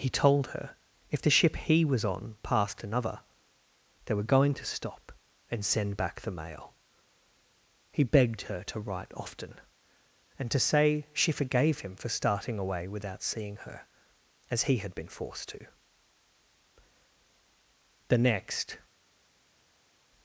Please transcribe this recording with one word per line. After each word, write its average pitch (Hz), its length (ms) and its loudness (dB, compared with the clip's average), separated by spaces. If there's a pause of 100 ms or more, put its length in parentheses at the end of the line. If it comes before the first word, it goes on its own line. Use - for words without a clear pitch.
He 131 80 0
told 143 380 4
her - 300 -8 (340)
if 147 100 -2
the - 80 2
ship - 260 4
he 160 300 4
was 127 180 2
on 104 380 -2
passed 107 420 0
another, 113 360 -2 (840)
they 110 100 0
were 104 160 0
going 139 240 6
to - 100 -12
stop - 460 -8 (400)
and 107 120 -2
send 101 320 0
back - 260 -4
the 107 100 -4
mail. 82 420 -10 (1160)
He - 100 0
begged 123 420 4
her 95 200 -6
to - 160 -8
write 101 340 -8
often, - 480 -12 (800)
and 123 100 -4
to - 80 0
say 151 560 4
she - 180 2
forgave 139 500 2
him 95 140 -8
for - 140 -8
starting 110 480 0
away 92 300 -2
without 98 340 -6
seeing 104 360 -6
her, - 280 -14 (640)
as 123 140 0
he 131 140 2
had 101 180 -6
been 82 120 -8
forced - 420 -10
to. - 180 -14 (2500)
The 127 100 4
next - 600 0 (1500)